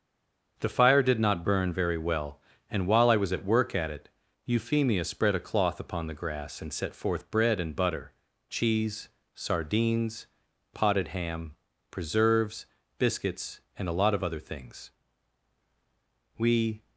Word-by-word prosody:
The - - -1
fire 130 +3 +7
did 130 -3 +3
not 105 -6 +1
burn 95 -2 +2
very 85 -1 -1
well, 75 -3 -3 0.3
and 95 -5 -1
while 115 +3 +6
I 115 - +6
was 100 -3 -1
at 95 - -3
work 115 +4 +2
at 80 -4 -1
it, 75 - -12 0.4
Euphemia 120 - +1
spread 100 +4 +1
a - - 0
cloth - - 0
upon 85 -2 -6
the 80 - -7
grass, 75 -2 -7
and - - -8
set - - -4
forth - - -4
bread 110 -1 +2
and 80 -4 -4
butter, 90 -3 -2 0.4
cheese, 110 -2 -1 0.3
sardines, 115 +7 -1 0.5
potted 100 -3 +1
ham, 80 -4 -6 0.4
preserves, 110 +5 +1 0.3
biscuits, - - -2 0.2
and 95 -3 -3
a - - -2
lot 100 +5 +3
of 100 - -1
other 80 -3 -3
things. 65 -5 -12 1.5
We 115 -1 +1
100 Hz, 145 wpm, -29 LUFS, 85-115 Hz, 1.5 s, fire